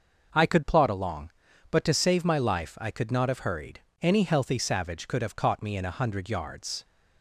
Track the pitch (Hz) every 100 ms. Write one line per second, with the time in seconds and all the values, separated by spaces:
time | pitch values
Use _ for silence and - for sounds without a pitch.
0 | _ _ _ 156 165 170 - 165 131 98
1 | 92 78 82 _ _ _ _ 160 - 143
2 | 185 180 170 151 117 87 80 - 110 -
3 | 113 123 127 127 - 82 73 - _ _
4 | 170 208 185 151 127 127 - 101 85 82
5 | - 127 110 - 123 101 104 101 92 -
6 | 123 101 92 95 73 - - - - _
7 | _ _